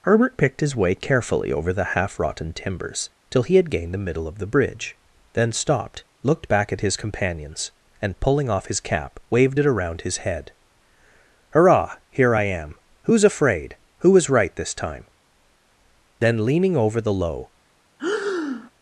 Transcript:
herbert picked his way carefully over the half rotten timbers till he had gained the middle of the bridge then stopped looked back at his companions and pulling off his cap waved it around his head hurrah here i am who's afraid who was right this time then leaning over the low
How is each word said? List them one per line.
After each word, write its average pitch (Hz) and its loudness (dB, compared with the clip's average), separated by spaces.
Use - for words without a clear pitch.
herbert 220 4
picked 143 0
his 143 -2
way 95 2
carefully 67 -2
over 80 -2
the 92 -4
half 92 -2
rotten 80 -4
timbers - -8
till 127 0
he 180 0
had 180 4
gained 85 -4
the 98 -4
middle 80 -6
of 98 -12
the 92 -8
bridge 117 -2
then 113 0
stopped - -4
looked 147 -2
back 104 0
at 90 -6
his 98 -2
companions 85 -8
and 98 -6
pulling 139 0
off 98 -2
his 101 -4
cap 76 -6
waved 131 4
it 143 2
around 90 -2
his 90 -6
head 82 -6
hurrah 151 4
here 123 2
i 107 2
am 85 -6
who's 214 4
afraid 107 2
who 175 6
was 185 6
right 113 2
this - -8
time 71 -8
then 113 2
leaning 170 2
over 110 2
the 107 0
low 80 -4